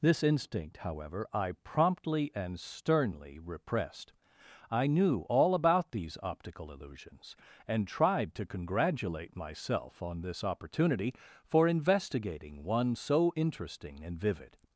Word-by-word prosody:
This 160 Hz, +1 st, +5 dB
instinct, 135 Hz, -, 0 dB
however, 85 Hz, +5 st, -7 dB
I 95 Hz, -3 st, -1 dB
promptly 155 Hz, -, +1 dB
and 90 Hz, -3 st, -6 dB
sternly 90 Hz, -, 0 dB
repressed. 85 Hz, 0 st, -5 dB, 0.6 s
I 120 Hz, +4 st, +2 dB
knew 175 Hz, +6 st, +3 dB
all 185 Hz, -, +5 dB
about 170 Hz, 0 st, +4 dB
these 90 Hz, -9 st, -6 dB
optical 75 Hz, -, -8 dB
illusions, 70 Hz, -1 st, -16 dB, 0.3 s
and 110 Hz, -2 st, 0 dB
tried -, -, +2 dB
to -, -, -5 dB
congratulate 90 Hz, -, -2 dB
myself -, -, -5 dB
on 85 Hz, -1 st, -6 dB
this 90 Hz, 0 st, -6 dB
opportunity 140 Hz, -6 st, 0 dB, 0.3 s
for 160 Hz, +1 st, +6 dB
investigating 125 Hz, -, 0 dB
one 120 Hz, +6 st, +1 dB
so 155 Hz, +8 st, +3 dB
interesting 90 Hz, -, -4 dB
and 85 Hz, -1 st, -8 dB
vivid. 95 Hz, -9 st, -3 dB
110 Hz, 120 wpm, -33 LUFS, -, 0.6 s, for